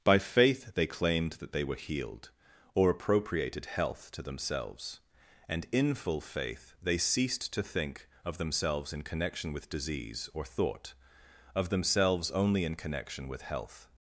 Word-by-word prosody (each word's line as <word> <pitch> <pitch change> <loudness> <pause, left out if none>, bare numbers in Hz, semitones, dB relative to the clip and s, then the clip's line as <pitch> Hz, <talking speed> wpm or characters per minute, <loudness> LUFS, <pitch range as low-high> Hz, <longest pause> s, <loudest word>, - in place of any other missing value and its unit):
By 100 -1 +10
faith 125 +4 +5
they 80 - +3
claimed 80 -2 +1
that - - -12
they 75 - 0
were 70 - -2
healed, - - -6 0.4
or 95 -1 +7
appropriated 105 +3 +1
health - - -2
to - - -8
themselves; 65 -2 -5 0.5
and 85 +1 -3
in 140 +4 +4
full 80 - -3
faith - - -6
they 85 -1 +2
ceased 125 +8 +3
to 105 - +1
think 80 -8 -4 0.2
of - - -4
themselves 75 -2 0
in 75 0 -6
connection 85 -1 -3
with 75 0 -8
disease 75 -1 -4
or - - -4
thought - - -3 0.6
of 95 -2 0
themselves 90 -2 +4
only 100 -1 +3
in 80 -1 -2
connection 70 -3 -6
with 65 -1 -8
health. - - -7
85 Hz, 155 wpm, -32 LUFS, 75-100 Hz, 0.6 s, By